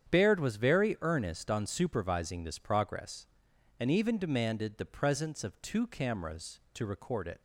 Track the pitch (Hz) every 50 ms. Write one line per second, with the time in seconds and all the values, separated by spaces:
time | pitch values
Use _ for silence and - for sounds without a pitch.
0 | _ - - 175 196 214 214 180 147 127 107 104 117 131 160 190 208 220 - -
1 | - 165 170 147 104 87 80 - - - 107 107 104 - - - 175 170 - 123
2 | 90 92 90 87 87 82 92 87 82 80 - - _ - 107 104 104 - - -
3 | - - - - - _ _ _ _ _ _ _ _ _ _ _ 117 127 156 208
4 | 220 233 240 202 185 160 143 120 117 113 113 104 107 107 104 - 92 - - -
5 | - 143 143 131 160 156 147 - - 98 - _ - - - 214 240 233 - -
6 | 139 123 113 98 85 80 80 80 - - - - _ _ _ - 123 101 101 -
7 | - - 127 104 87 85 - -